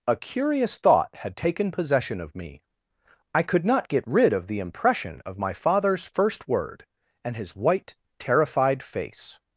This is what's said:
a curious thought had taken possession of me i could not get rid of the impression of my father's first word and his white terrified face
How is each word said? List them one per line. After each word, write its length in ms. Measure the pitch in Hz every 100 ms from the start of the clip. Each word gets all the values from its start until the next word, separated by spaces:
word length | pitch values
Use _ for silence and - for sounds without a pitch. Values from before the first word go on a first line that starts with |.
| -
a 80 |
curious 600 | 117 - 247 294 285 240 -
thought 320 | 190 95 -
had 220 | - 104 -
taken 360 | 170 170 202
possession 480 | 175 156 135 - 101
of 140 | 80
me 280 | 92 82 69 _ _ _ _ _ _ _
i 80 | 156
could 240 | 156 180 175
not 220 | 254 -
get 140 | 135 110
rid 260 | 170 220
of 140 | 98 90
the 120 | 104
impression 640 | 90 - - - 92 - -
of 120 | 95
my 160 | 98
father's 520 | 95 160 196 196 185
first 440 | - - 208 - -
word 380 | 110 76 - - _ _ _
and 120 | 123 113
his 200 | 92 95
white 400 | 123 190 - _ _ _
terrified 680 | - 131 151 - 131 135
face 560 | - 98 82 - - - _